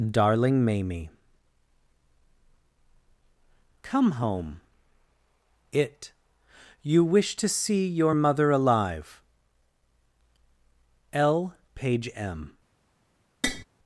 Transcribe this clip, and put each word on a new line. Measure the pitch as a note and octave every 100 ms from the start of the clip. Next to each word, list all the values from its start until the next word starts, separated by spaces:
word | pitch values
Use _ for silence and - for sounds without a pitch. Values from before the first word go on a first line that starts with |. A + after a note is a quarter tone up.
| A2
Darling | A2 G#2+ A2+ B2+ C3+
Mamie: | A#2 G#2 F#2+ E2+ D#2+ _ _ _ _ _ _ _ _ _ _ _ _ _ _ _ _ _ _ _ _ _ _ _ _ _ _ _
Come | - C4+ B3
home | B2+ A#2 F#2+ D#2+ D2+ _ _ _ _ _ _ _ _ _ _ _
it | C#3 C#3 _ - _ _ _ _ - - _
you | C#3+ E3
wish | E3+ G3+ G3
to | - G#3
see | - - G3+ F#3+
your | E3+ D#3+
mother | D3+ D3 C#3+ D3
alive. | C#3 C3 A2+ F#2+ D#2+ - - _ _ _ _ _ _ _ _ _ _ _ _ _ _ _ _ _ _ _
l. | D3 D3 D#3+ F3+ - _
page | - C3 A#2+ A#2
m." | - G2+ D#2+ D2 _ _ _ _ _ _ _ _ _ - - - _